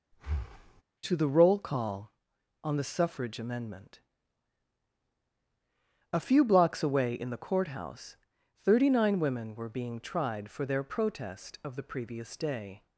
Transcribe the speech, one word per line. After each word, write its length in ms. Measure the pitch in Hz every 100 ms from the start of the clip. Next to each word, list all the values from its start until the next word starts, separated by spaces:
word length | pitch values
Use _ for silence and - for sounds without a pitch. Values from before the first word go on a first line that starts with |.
| _ _ - 73 - - - _ _ _
to 140 | -
the 140 | 165 151
roll 300 | 147 175 202
call 540 | - 135 110 98 104 _ _ _ _ _
on 140 | 156 147
the 80 |
suffrage 540 | 131 - 170 - 120 104
amendment. 640 | 117 120 113 95 101 - _ _ _ _ _ _ _ _ _ _ _ _ _ _ _ _ _ _ _ _ _
A 80 | 170
few 220 | - 269
blocks 400 | 240 185 165 -
away 320 | 151 135 123
in 160 | 120 127
the 60 | 120
courthouse, 800 | - 190 180 127 78 - - - _ _ _ _
thirty 320 | - 226 277
nine 320 | 254 214 196
women 340 | 151 123 110
were 140 | 110 113
being 320 | 123 120 117
tried 500 | - 180 135 107 104
for 160 | - 135
their 160 | 135
protest 760 | 139 - 220 - 107 95 - -
of 140 | 147 131
the 60 |
previous 520 | 135 139 113 117 113
day. 480 | - 156 127 101 95 _